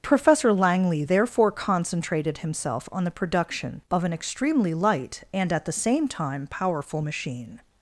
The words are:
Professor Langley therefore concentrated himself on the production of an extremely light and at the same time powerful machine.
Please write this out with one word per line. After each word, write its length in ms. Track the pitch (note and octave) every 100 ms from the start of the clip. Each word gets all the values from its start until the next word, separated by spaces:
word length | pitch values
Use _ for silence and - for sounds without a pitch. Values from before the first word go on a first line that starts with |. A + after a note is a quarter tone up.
Professor 500 | - C#4 - D4+ A#3+
Langley 520 | G3 F#3 F3+ F#3 D#3
therefore 500 | E3 F#3 - - G#3+
concentrated 840 | - - F3+ E3+ E3+ D#3+ D#3+ D#3 D3
himself 500 | D#3+ D#3 D3 A#2+ -
on 120 | F#3+
the 60 | F3
production 720 | - F3 F3+ E3+ - - - _
of 120 | F3
an 100 | F3
extremely 600 | E3 - - C#4+ D#4 F#3
light 500 | D#3+ G#3 D#3+ B2+ - -
and 200 | F#3+ F3+
at 140 | E3 -
the 60 |
same 360 | - A3+ C#4 C#4+
time 400 | - D3 C#3 C#3
powerful 520 | - F#3 D#3+ - D#3
machine. 600 | D3+ D3 D#3 B2 A#2+ A2+ _ _